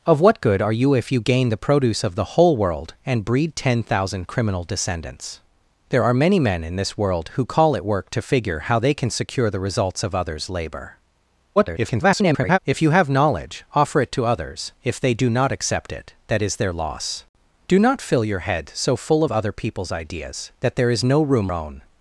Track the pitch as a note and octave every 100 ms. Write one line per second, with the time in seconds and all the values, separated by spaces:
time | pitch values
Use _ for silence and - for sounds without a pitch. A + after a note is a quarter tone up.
0 | - D3+ F#3+ A3+ A#2+ G2 G#2 A2+ C3+ C3+
1 | - B2+ A2 B2+ B2+ A2 - C#3+ B2+ G#2
2 | G#2 F#2 F#2 - F3 B2+ F#2+ D2+ D#2+ -
3 | - A#2+ G2+ B2+ D#3+ - C3+ A#2 G#2+ G#2+
4 | F#2+ G2+ F2 - G#2+ F#2 E2+ F#2 - E2+
5 | C#2 C2 - - _ _ _ _ _ C3
6 | A2 B2 D#3+ G3+ A#2+ F2 D#2+ F#2 G2 -
7 | G2+ F2 E2 - B2 - D#3+ A2 F#2 G2+
8 | - A#2+ - C3+ A2 D#2+ - A#2 B2+ D3
9 | A2+ - A#2+ - A2+ F#2+ G2 G#2 F#2+ -
10 | G#2 F#2 F2 D2+ - F2+ D#2+ C#2+ - -
11 | _ _ _ _ _ G3+ G#3 E2 A2+ A2+
12 | F#3+ F#3 F#3+ C#3 B2 F#3 - C3 D#3 F3
13 | D3 C3+ D3+ F#2+ B2 - - D3 C#3+ D#3
14 | A#2+ - A#2 A2+ C#2 - - _ B2 -
15 | C3 A2+ B2+ A#2+ C3+ G#2 - F2+ - D2+
16 | - _ - A2 G2+ - G2 E2+ D#2 -
17 | - - - _ _ _ - F#3 A#3 C4+
18 | - C#3 A2 F#2+ F#2 E2+ D2+ - - B2
19 | - D#3 D#3 A2 G#2+ - A2 - F2 E2+
20 | D#2+ E2+ C2 - - _ B2 - A#2+ A#2
21 | B2+ C#3+ D3+ C3 F#2+ E2+ D#2 C2+ - _